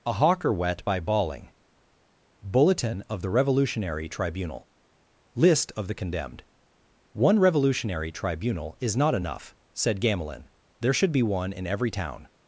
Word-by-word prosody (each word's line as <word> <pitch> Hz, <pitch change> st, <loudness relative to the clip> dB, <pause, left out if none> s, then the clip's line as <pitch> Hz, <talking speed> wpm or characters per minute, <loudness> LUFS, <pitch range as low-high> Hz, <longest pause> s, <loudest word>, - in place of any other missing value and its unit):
A 120 Hz, -, -1 dB
hawker 175 Hz, +7 st, +3 dB
wet 90 Hz, -1 st, -2 dB
by 95 Hz, -3 st, 0 dB
bawling: 95 Hz, -7 st, -2 dB, 0.9 s
"Bulletin 120 Hz, -, +2 dB
of 110 Hz, -4 st, -5 dB
the 95 Hz, -, -4 dB
Revolutionary 115 Hz, -, +1 dB
Tribunal!... 85 Hz, -7 st, -6 dB, 0.7 s
list 165 Hz, -3 st, +5 dB
of 105 Hz, -4 st, -6 dB
the -, -, -2 dB
condemned!" 85 Hz, -10 st, -7 dB, 0.7 s
"One 200 Hz, -, +4 dB
Revolutionary 130 Hz, -, +2 dB
Tribunal 80 Hz, -2 st, -4 dB
is 120 Hz, -5 st, -1 dB
not 150 Hz, +4 st, +3 dB
enough," 90 Hz, -3 st, -5 dB, 0.2 s
said 110 Hz, -4 st, 0 dB
Gamelin, 90 Hz, -, -2 dB, 0.3 s
"there 125 Hz, +4 st, +2 dB
should 190 Hz, +4 st, +3 dB
be 135 Hz, -4 st, +2 dB
one 95 Hz, -4 st, -1 dB
in 95 Hz, -2 st, -8 dB
every 110 Hz, +5 st, -1 dB
town 85 Hz, -, -7 dB
100 Hz, 140 wpm, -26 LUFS, 90-130 Hz, 0.9 s, list